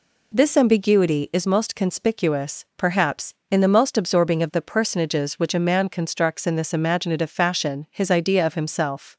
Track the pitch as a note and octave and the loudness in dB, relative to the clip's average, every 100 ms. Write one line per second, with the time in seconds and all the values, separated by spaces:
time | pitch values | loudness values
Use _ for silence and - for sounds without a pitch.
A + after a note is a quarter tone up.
0 | _ _ _ G#3+ D4 D4+ A#3+ A3 G3 G#3 | _ _ _ 2 4 4 4 4 4 4
1 | F3 D3+ C#3+ F#3 F#3+ G3 A3 - F#3 - | 4 0 -2 -2 0 0 -2 -4 -4 -2
2 | A3+ A3 E3 C#3+ C#3+ - - - F3+ F#3 | -4 0 -2 -2 -4 -12 -18 -4 -2 0
3 | D#3 - - _ _ G3 G3 G#3 C4 A#3 | -2 -2 -12 _ _ 2 4 4 4 -2
4 | F3 F3+ E3+ E3 D#3+ E3+ - A3 A3 F#3 | 0 2 2 0 0 -4 -2 -4 -2 -2
5 | D#3+ D3+ C#3+ - E3 F3 F3 F#3 F#3+ - | -2 -2 -4 -4 -2 0 0 0 -2 -4
6 | E3 - E3 - F#3 D#3+ D#3+ D#3+ D#3+ F3 | -6 -2 -2 0 -4 -2 -2 -2 0 -2
7 | E3+ D#3 D#3+ - F3 E3+ D3+ C#3 D#3 - | -2 -4 -4 -2 -2 -2 -4 -6 -10 -4
8 | F#3+ F3 E3+ F#3+ D#3+ E3 D#3 - D3 C#3 | 0 0 2 0 0 -2 -6 -4 -4 -4
9 | - | -14